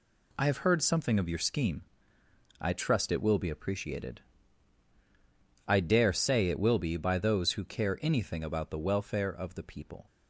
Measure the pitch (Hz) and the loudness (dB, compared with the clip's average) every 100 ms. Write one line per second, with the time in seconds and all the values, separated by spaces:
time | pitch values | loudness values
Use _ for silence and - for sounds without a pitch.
0 | _ _ _ - 143 139 185 170 - 165 | _ _ _ -2 0 2 2 2 2 0
1 | 139 107 85 82 - - 117 71 - _ | 2 2 2 -2 -2 0 -2 -2 -10 _
2 | _ _ _ _ _ _ 85 90 - 110 | _ _ _ _ _ _ -4 -4 0 0
3 | - 85 107 101 85 76 - 98 76 67 | 0 0 2 2 0 -4 -6 -6 -6 -8
4 | 62 60 _ _ _ _ _ _ _ _ | -8 -12 _ _ _ _ _ _ _ _
5 | _ _ _ _ _ _ - 101 82 110 | _ _ _ _ _ _ 0 2 4 4
6 | 113 - - 127 90 80 104 113 80 82 | 4 2 0 2 2 2 2 2 0 -2
7 | 92 92 107 104 87 - 92 - 101 - | 0 0 2 0 0 -4 -6 -2 -2 0
8 | 151 143 95 82 80 80 78 78 87 101 | 0 0 0 -4 -4 -4 -4 -4 0 0
9 | - 104 98 - 90 - - - - 90 | 0 -2 -2 -4 -8 -8 -12 -14 -14 -16
10 | - _ | -18 _